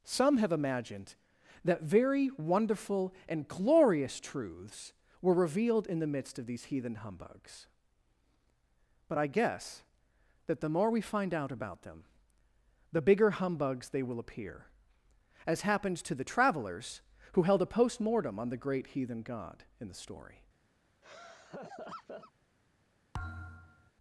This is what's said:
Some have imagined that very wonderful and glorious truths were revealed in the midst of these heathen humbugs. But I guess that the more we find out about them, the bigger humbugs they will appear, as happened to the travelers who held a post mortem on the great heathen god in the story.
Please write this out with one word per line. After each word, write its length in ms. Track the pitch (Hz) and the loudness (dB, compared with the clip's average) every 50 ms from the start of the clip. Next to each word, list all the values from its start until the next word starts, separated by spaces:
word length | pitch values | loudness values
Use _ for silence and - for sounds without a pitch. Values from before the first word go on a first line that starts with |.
| _ | _
Some 340 | - - - 254 285 294 | -6 0 4 4 6 6
have 140 | 233 214 175 | 4 4 2
imagined 640 | 170 156 143 135 131 123 113 - 104 98 98 - - _ _ _ _ _ _ - - - - | 2 0 0 0 -2 -2 -4 -8 -12 -12 -12 -14 -18 _ _ _ _ _ _ -20 -20 -4 0
that 200 | 165 175 - 160 | 0 0 0 0
very 460 | 147 185 226 254 269 277 277 277 262 262 | 4 6 6 6 6 4 2 2 0 0
wonderful 760 | - 156 160 175 208 226 208 214 180 - - 202 190 190 185 - - - - | -4 0 2 4 4 4 2 0 -2 -2 -2 -2 -2 -2 -2 -6 -14 -8 -4
and 180 | 165 156 143 | -4 -4 -4
glorious 720 | - - 165 185 240 311 330 302 233 175 147 135 120 - - | -6 -6 -2 4 6 8 8 8 8 6 2 0 -2 -6 -10
truths 720 | - - - 139 113 90 82 87 95 107 - - - - _ _ _ _ _ _ | -12 -8 -6 -6 -6 -6 -8 -12 -14 -14 -14 -16 -18 -18 _ _ _ _ _ _
were 120 | - 180 180 | 2 4 4
revealed 520 | 175 180 160 143 202 233 233 226 220 190 | 4 4 2 2 0 2 2 2 2 0
in 140 | - 175 160 | 0 -2 -2
the 80 | 160 | 0
midst 320 | 151 143 135 123 - - - | 0 0 -2 -4 -4 -8 -8
of 80 | 120 | -6
these 180 | 113 123 117 - | -6 -6 -8 -6
heathen 300 | - 147 135 117 123 113 | -4 -4 -2 -2 -4 -8
humbugs. 720 | 104 104 110 92 85 - - - 101 - - - - - _ _ _ _ _ _ _ _ _ _ _ _ _ _ _ _ _ _ _ _ _ _ _ _ _ _ _ _ | -8 -10 -12 -12 -12 -14 -16 -16 -20 -20 -20 -20 -20 -20 _ _ _ _ _ _ _ _ _ _ _ _ _ _ _ _ _ _ _ _ _ _ _ _ _ _ _ _
But 120 | _ 160 | _ 0
I 100 | 147 151 | 0 0
guess 560 | 143 131 208 240 165 95 92 - - - - - _ _ _ _ _ _ _ _ _ _ _ _ | 2 2 2 2 2 0 -4 -8 -14 -16 -18 -20 _ _ _ _ _ _ _ _ _ _ _ _
that 160 | - 160 - | -4 -2 -2
the 80 | - 151 | 0 0
more 200 | 156 170 208 226 | 2 2 2 4
we 120 | 226 226 | 2 0
find 320 | 185 - - 208 196 185 170 | 0 0 -2 -2 0 0 -2
out 180 | 160 139 131 | -2 -2 -4
about 300 | 135 110 110 101 85 - | -6 -8 -8 -10 -10 -12
them, 240 | - 101 80 82 87 _ _ _ _ _ _ _ _ _ _ _ _ _ _ _ _ _ | -14 -16 -16 -16 -20 _ _ _ _ _ _ _ _ _ _ _ _ _ _ _ _ _
the 100 | - 165 | -4 2
bigger 300 | 139 196 202 196 220 208 | 6 6 8 8 8 4
humbugs 580 | 165 - 190 180 175 143 143 135 135 123 123 - | 4 2 -2 -2 0 0 0 0 0 -4 -6 -6
they 120 | - 139 | -4 -4
will 180 | 131 120 123 117 | -4 -2 -6 -8
appear, 480 | 117 - - - 104 87 - - - - _ _ _ _ _ _ _ _ _ _ _ _ _ - - | -8 -10 -10 -10 -10 -10 -10 -14 -20 -20 _ _ _ _ _ _ _ _ _ _ _ _ _ -10 -4
as 160 | 160 165 - | -4 -2 0
happened 360 | - 202 208 190 - 196 180 | 0 0 0 0 0 -4 -4
to 160 | 156 - - 160 | -4 -6 -6 -6
the 100 | 123 131 | -6 -6
travelers 760 | - - 226 254 269 190 147 107 95 87 90 123 - - - _ _ - _ - - - | -2 2 4 4 4 4 0 -4 -6 -8 -8 -10 -12 -14 -16 _ _ -20 _ -20 0 2
who 80 | 190 | 2
held 200 | 165 185 196 185 | 4 6 4 4
a 40 | 180 | 4
post 340 | - - 214 247 240 - - | 2 4 4 4 4 2 -2
mortem 400 | 208 220 233 226 160 127 98 101 | -2 0 0 0 0 -2 -6 -4
on 100 | 120 120 | -4 -4
the 80 | 131 | -6
great 300 | 120 - 139 135 135 - | -4 -4 -2 -2 -2 -4
heathen 340 | - - 139 127 113 120 113 | -4 -6 -6 -4 -4 -6 -8
god 440 | 107 - 120 110 90 82 - - - _ _ _ | -8 -8 -8 -8 -10 -12 -14 -18 -20 _ _ _
in 80 | 120 | -14
the 60 | 92 87 | -14 -12
story. 500 | - - - 101 76 62 50 - - - _ _ _ _ _ _ _ _ _ _ _ _ - - - - 698 - - - - - - - - 784 698 - - - 1077 - - - - 1077 - _ _ _ _ _ _ _ _ _ _ _ _ _ _ _ _ _ - 87 87 87 87 87 - - - - - _ _ _ _ _ _ | -14 -14 -14 -14 -16 -16 -20 -20 -20 -20 _ _ _ _ _ _ _ _ _ _ _ _ -20 -20 -20 -20 -20 -20 -20 -20 -16 -16 -14 -14 -14 -14 -14 -12 -12 -14 -14 -14 -14 -16 -16 -16 -20 _ _ _ _ _ _ _ _ _ _ _ _ _ _ _ _ _ -10 -10 -8 -10 -12 -14 -14 -16 -20 -20 -20 _ _ _ _ _ _